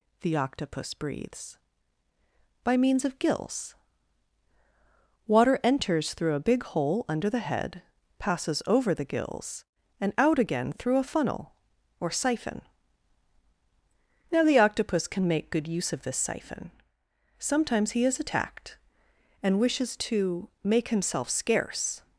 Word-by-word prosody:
The 170 Hz, -4 st, -1 dB
Octopus 135 Hz, -3 st, -5 dB
breathes -, -, -9 dB, 1.1 s
by 245 Hz, +1 st, +3 dB
means 260 Hz, 0 st, +4 dB
of 270 Hz, -2 st, -2 dB
gills. 325 Hz, -1 st, -2 dB, 1.5 s
Water 230 Hz, +4 st, +6 dB
enters 190 Hz, -, +2 dB
through 160 Hz, -3 st, -1 dB
a -, -, -1 dB
big 240 Hz, -, +2 dB
hole 160 Hz, +9 st, -1 dB
under 155 Hz, +5 st, -1 dB
the 245 Hz, +4 st, 0 dB
head, 195 Hz, -5 st, -5 dB, 0.4 s
passes 165 Hz, -4 st, -2 dB
over 220 Hz, -4 st, +3 dB
the 145 Hz, -, -5 dB
gills, -, -, -7 dB, 0.3 s
and 195 Hz, 0 st, -1 dB
out 300 Hz, +4 st, +6 dB
again 130 Hz, -, 0 dB
through 250 Hz, +8 st, +1 dB
a 270 Hz, -, +1 dB
funnel, 315 Hz, +3 st, -2 dB, 0.5 s
or 170 Hz, -, -3 dB
siphon. 240 Hz, +6 st, -1 dB, 1.7 s
Now 330 Hz, -1 st, +5 dB
the 305 Hz, -4 st, +7 dB
Octopus 210 Hz, -5 st, +3 dB
can 190 Hz, -2 st, -1 dB
make 160 Hz, -3 st, -1 dB
good 160 Hz, -3 st, -2 dB
use 170 Hz, +1 st, -2 dB
of 140 Hz, -, -9 dB
this 130 Hz, -2 st, -4 dB
siphon. -, -, -4 dB, 0.7 s
Sometimes 240 Hz, -9 st, +1 dB
he 240 Hz, +1 st, +1 dB
is 260 Hz, +3 st, +2 dB
attacked, 305 Hz, -, -4 dB, 0.7 s
and 195 Hz, 0 st, +3 dB
wishes 245 Hz, +1 st, 0 dB
to 195 Hz, -2 st, -2 dB
"make 225 Hz, +4 st, +2 dB
himself 185 Hz, -, -1 dB
scarce." 230 Hz, -2 st, 0 dB
215 Hz, 130 wpm, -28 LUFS, 170-255 Hz, 1.7 s, the